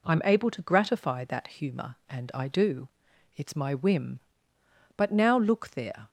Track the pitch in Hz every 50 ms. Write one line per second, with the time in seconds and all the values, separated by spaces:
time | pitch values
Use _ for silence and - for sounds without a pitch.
0 | _ - 160 160 - 196 196 202 233 233 - - 170 - 175 190 208 - 240 -
1 | - 143 127 127 127 - 127 120 _ - - - 151 139 123 127 - 120 123 _
2 | _ - 135 127 123 120 - 131 131 135 - 180 208 208 139 123 131 - _ _
3 | _ _ _ _ _ _ _ - 147 - - 151 139 135 139 131 143 196 196 143
4 | 123 123 131 131 _ _ _ _ _ _ _ _ _ _ _ _ _ _ _ -
5 | 202 202 202 208 214 233 247 254 220 202 226 - - - - 139 117 101 - -
6 | 110 -